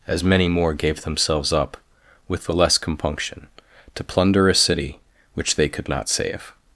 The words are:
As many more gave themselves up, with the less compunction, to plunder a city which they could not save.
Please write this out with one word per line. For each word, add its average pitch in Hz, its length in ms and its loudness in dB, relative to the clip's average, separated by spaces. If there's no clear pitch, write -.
As 85 160 -2
many 92 240 4
more 85 260 2
gave 76 300 -2
themselves 76 500 -2
up, 73 240 -2
with - 180 -6
the - 80 -4
less 82 240 4
compunction, - 720 -4
to - 80 -10
plunder 95 460 4
a 92 60 2
city 71 460 0
which - 200 -2
they 73 140 2
could - 200 -8
not 67 200 -4
save. - 440 -4